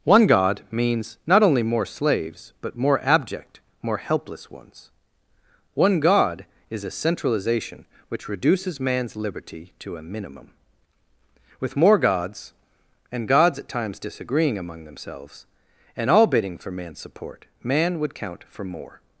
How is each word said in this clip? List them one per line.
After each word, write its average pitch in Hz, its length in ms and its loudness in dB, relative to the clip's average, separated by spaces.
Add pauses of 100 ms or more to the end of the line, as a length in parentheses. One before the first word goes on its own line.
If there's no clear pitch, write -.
One 214 220 6
God 101 360 4 (100)
means 117 460 -2 (100)
not 196 160 6
only 147 180 4
more 113 240 0
slaves, 101 720 -4
but - 160 -8
more 135 280 2
abject, 127 560 -2 (240)
more 113 140 -2
helpless - 520 -6
ones. - 400 -20 (880)
One 180 240 4
God 139 460 2 (260)
is 107 120 -6
a 98 80 -6
centralization 117 920 -2 (240)
which - 180 -8
reduces 139 520 0
man's 127 360 -2
liberty 92 600 -8
to 90 200 -10
a 78 40 -10
minimum. 78 520 -10 (1040)
With - 180 -4
more 185 220 6
gods, 98 540 0 (580)
and 117 160 -4
gods 143 320 4
at - 100 -14
times 110 300 -4
disagreeing 120 580 -2
among 85 280 -10
themselves, 73 600 -14 (500)
and 117 140 -2
all 208 160 6
bidding 101 320 0
for 95 140 -10
man's 90 280 -8
support, - 460 -14 (160)
man 160 380 -2
would 147 160 -4
count 92 340 -8
for - 140 -10
more. 82 380 -10 (180)